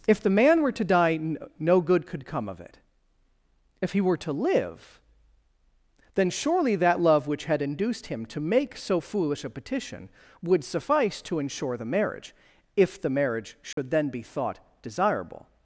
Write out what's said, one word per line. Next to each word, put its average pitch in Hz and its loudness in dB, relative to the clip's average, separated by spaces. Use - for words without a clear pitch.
If 214 4
the 202 0
man 294 6
were 269 2
to - -4
die 170 4
no 175 4
good 175 2
could - -10
come 113 -6
of 87 -12
it. - -20
If 185 -4
he 202 2
were 180 2
to 160 -6
live 143 -2
then 190 2
surely 294 0
that 175 4
love 156 4
which 147 -4
had 151 0
induced 147 -4
him 113 -8
to 147 -8
make 220 0
so - -2
foolish 156 -4
a 131 -8
petition - -10
would 175 2
suffice 226 -2
to 170 -4
ensure 135 -4
the 117 -8
marriage, 139 -4
if - 2
the 147 -2
marriage 131 -2
should 131 -6
then 151 2
be 120 -8
thought 113 -6
desirable. 127 -2